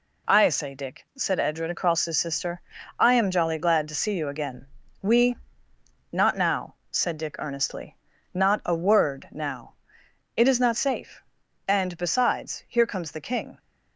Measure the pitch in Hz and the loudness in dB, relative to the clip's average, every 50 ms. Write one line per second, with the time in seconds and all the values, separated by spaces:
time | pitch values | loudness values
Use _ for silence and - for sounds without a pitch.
0 | _ _ _ _ _ - 180 208 214 180 - - 156 139 139 - 139 131 135 - | _ _ _ _ _ 2 4 4 4 4 2 -2 -6 -6 -8 -8 -8 -8 -8 -14
1 | - _ _ 262 - - 190 165 120 151 151 160 165 165 175 - - 180 170 - | -20 _ _ -8 -2 -2 0 2 2 0 0 -2 -4 -4 -4 0 2 2 2 2
2 | - - 156 - - 170 160 - - 175 175 - _ _ - - - - - - | 0 -2 -2 -2 -2 -2 -4 -4 -4 -4 -6 -6 _ _ -20 -20 -20 -18 -2 2
3 | 220 240 254 247 214 190 175 180 165 165 160 151 156 170 165 156 151 151 156 - | 4 4 4 4 2 2 2 2 2 2 0 0 2 2 2 2 2 -2 -4 -4
4 | - 214 208 180 156 143 143 147 147 139 123 123 127 - - - - - - - | -2 -2 -2 -2 -2 -2 -2 -4 -4 -4 -6 -10 -14 -16 -20 -20 -20 -20 -16 -6
5 | - 196 233 240 240 247 240 - - - _ - - _ - _ _ _ _ _ | 0 4 4 6 4 4 2 -4 -12 -20 _ -20 -20 _ -20 _ _ _ _ _
6 | _ _ - 180 196 - - 190 180 170 151 127 123 - - _ _ _ - - | _ _ 0 2 2 2 2 2 0 2 2 0 -4 -8 -16 _ _ _ -6 -2
7 | - 185 165 147 160 151 - - 156 147 139 139 135 - - - - 151 _ _ | -2 -2 -2 -4 -6 -6 -6 -6 -6 -6 -2 -4 -4 -4 -4 -8 -10 -10 _ _
8 | _ _ _ _ _ _ _ 180 190 196 208 - - - 175 165 170 196 214 208 | _ _ _ _ _ _ _ 0 2 2 2 0 0 -2 -2 0 4 4 4 6
9 | 170 147 139 135 - - - 151 151 143 135 123 120 - _ _ _ _ _ - | 4 2 -2 -6 -12 -12 -8 -6 -6 -6 -6 -8 -12 -20 _ _ _ _ _ -20
10 | _ _ _ _ _ _ _ - 240 262 254 233 247 240 226 - - 277 254 - | _ _ _ _ _ _ _ 2 4 4 4 2 0 0 0 0 -2 -2 -2 -2
11 | - - - - _ _ _ _ _ _ _ _ _ - 202 196 185 185 175 - | -6 -16 -20 -20 _ _ _ _ _ _ _ _ _ 0 0 0 0 -2 -4 -4
12 | 175 165 - 254 254 220 131 123 120 - - - - _ - 240 233 226 - 185 | -4 -2 0 2 2 2 0 -2 -6 -10 -12 -12 -14 _ 0 0 0 2 0 -6
13 | 170 - - 156 - - 254 226 - - - _ _ _ _ _ _ _ _ | -6 -6 -8 -10 -6 -4 -4 -4 -4 -6 -14 _ _ _ _ _ _ _ _